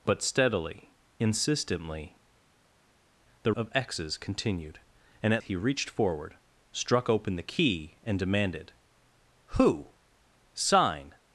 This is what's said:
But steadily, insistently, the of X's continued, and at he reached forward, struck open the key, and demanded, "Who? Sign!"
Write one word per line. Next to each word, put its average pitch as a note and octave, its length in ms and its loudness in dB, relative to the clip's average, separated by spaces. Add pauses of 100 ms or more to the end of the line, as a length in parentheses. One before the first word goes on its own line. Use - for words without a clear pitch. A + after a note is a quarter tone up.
But G2+ 200 0
steadily, G2+ 680 0 (260)
insistently, E2+ 960 -2 (1200)
the A2 140 2
of A2+ 180 -4
X's F2+ 440 -4
continued, F2+ 640 -4 (420)
and A2 120 2
at A2+ 100 0
he F#2+ 140 -4
reached B2 340 -2
forward, F2 460 -2 (340)
struck - 400 0
open G#2+ 260 0
the E2+ 60 -4
key, F2+ 640 -2
and G#2 140 0
demanded, F#2 540 0 (840)
"Who? A2 320 4 (640)
Sign!" E2 600 2 (180)